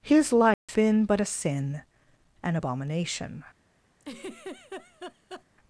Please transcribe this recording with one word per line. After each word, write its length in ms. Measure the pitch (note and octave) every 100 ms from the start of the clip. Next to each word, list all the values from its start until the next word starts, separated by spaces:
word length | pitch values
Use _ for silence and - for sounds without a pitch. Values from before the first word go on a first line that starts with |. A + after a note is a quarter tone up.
His 320 | - D4 D4
life 400 | A#3 A3+ G#3 -
been 320 | - A3 G#3+ G#3+
but 140 | G3+
a 40 |
sin, 560 | G3+ - D#3+ C#3 C#3 D3 - _ _ _ _ _
an 140 | -
abomination. 880 | E3 C#3+ B2+ C#3 E3 F3 - - D3+ - _ _ _ _ _ D4 A3+ - E5+ D#5 - D#5+ F#4 - _ F4 _ _ F#4 _ _